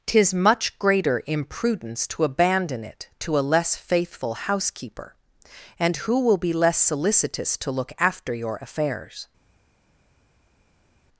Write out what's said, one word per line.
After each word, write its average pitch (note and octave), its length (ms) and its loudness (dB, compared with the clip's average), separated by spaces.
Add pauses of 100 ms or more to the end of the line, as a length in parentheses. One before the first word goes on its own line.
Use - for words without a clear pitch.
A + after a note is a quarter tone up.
'Tis G#3 280 4
much F#3+ 460 2
greater F#3+ 460 2
imprudence D3+ 800 -4
to - 160 -2
abandon D#3+ 600 0
it - 260 -14 (100)
to D#3 180 -2
a C#3 40 4
less D#3 340 2
faithful F3 580 -2
housekeeper, - 840 -6 (640)
and E3+ 180 2
who B3 220 0
will A#3 180 4
be E3+ 160 0
less E3 240 4
solicitous - 800 0
to - 140 -6
look C3 280 -4
after F3 340 -2
your A#2 240 -4
affairs. A#2+ 680 -6 (1900)